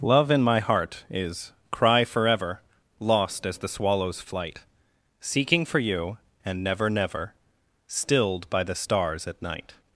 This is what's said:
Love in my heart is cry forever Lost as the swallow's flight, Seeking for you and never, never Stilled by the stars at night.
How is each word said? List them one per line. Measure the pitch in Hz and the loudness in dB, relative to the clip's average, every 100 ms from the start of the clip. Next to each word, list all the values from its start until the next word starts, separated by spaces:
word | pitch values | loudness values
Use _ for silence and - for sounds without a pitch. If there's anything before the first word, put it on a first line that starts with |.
Love | - 135 143 | 6 4 6
in | 147 | 4
my | 120 113 | 6 4
heart | 104 104 82 - - | 2 2 0 -10 -10
is | 92 87 85 - _ _ | -6 -6 -8 -14 _ _
cry | - 117 117 | 4 6 6
forever | 117 117 113 110 90 90 _ _ _ _ | 2 0 2 2 -2 -8 _ _ _ _
Lost | 110 110 95 - | 2 2 2 -4
as | 98 90 | -8 -6
the | 95 | -10
swallow's | - 101 98 92 87 | -2 0 0 -2 -6
flight, | - 92 82 - _ _ _ _ _ _ | -10 -8 -10 -12 _ _ _ _ _ _
Seeking | - 139 139 170 | -4 -2 2 0
for | 160 156 | 2 -2
you | 113 90 87 110 _ _ | 0 -2 -4 -8 _ _
and | 98 92 | -8 -4
never, | 95 95 107 | -4 -2 0
never | 104 92 76 85 _ _ _ _ _ | 0 -2 -4 -10 _ _ _ _ _
Stilled | _ - - 139 104 90 - | _ -8 0 0 0 -2 -4
by | 95 | -2
the | 92 | -2
stars | 90 - 104 85 80 - | -6 -2 0 0 -4 -10
at | - | -10
night. | 90 78 - - _ | -10 -10 -14 -20 _